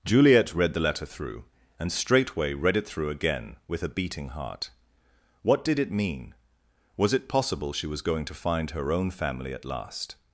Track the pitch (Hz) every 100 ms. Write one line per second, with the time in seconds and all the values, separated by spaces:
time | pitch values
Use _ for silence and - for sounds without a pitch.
0 | - 117 143 123 - 82 87 82 80 -
1 | 73 - 69 55 - _ _ _ 85 -
2 | - 131 127 - 73 69 87 101 101 -
3 | 76 76 82 67 55 53 - 85 85 -
4 | 90 - 69 73 62 50 - _ _ _
5 | _ _ _ _ 107 139 - 147 139 104
6 | 101 67 57 - _ _ _ _ _ -
7 | 104 131 - 135 127 78 73 73 78 76
8 | 87 80 73 71 87 82 78 78 69 85
9 | 92 - 73 64 65 64 65 62 50 -
10 | - - _